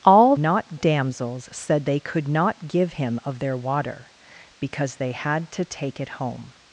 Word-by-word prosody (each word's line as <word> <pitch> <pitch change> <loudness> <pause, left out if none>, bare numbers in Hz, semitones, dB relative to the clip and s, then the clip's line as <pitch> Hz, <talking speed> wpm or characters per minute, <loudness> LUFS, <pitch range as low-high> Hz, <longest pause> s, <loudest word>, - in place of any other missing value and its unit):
All 220 +8 +10
not 160 +1 +1
damsels 130 -5 0
said 150 -3 0
they 145 0 +1
could 150 -1 -3
not 160 +2 +1
give 175 +3 +1
him 120 -7 -2
of 140 -3 -6
their 135 -2 -2
water, 135 +3 -4 0.5
because 140 -2 -4
they 130 -2 -3
had 150 +5 -2
to 180 - -3
take 140 -4 -7
it 135 - -6
home. - - -8
145 Hz, 170 wpm, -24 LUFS, 130-165 Hz, 0.5 s, All